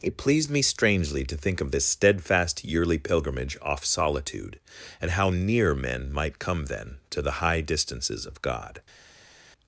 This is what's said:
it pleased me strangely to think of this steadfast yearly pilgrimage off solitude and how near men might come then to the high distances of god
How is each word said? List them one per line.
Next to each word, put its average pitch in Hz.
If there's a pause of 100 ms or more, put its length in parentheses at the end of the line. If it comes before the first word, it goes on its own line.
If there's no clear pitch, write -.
it -
pleased 151
me 147
strangely 85
to 78
think 90
of 69
this 69
steadfast 95
yearly 85
pilgrimage 71
off 73
solitude 69 (400)
and 87
how 95
near 92
men 65
might 73
come 85
then 57 (120)
to 76
the 69 (100)
high 82
distances 64
of -
god - (880)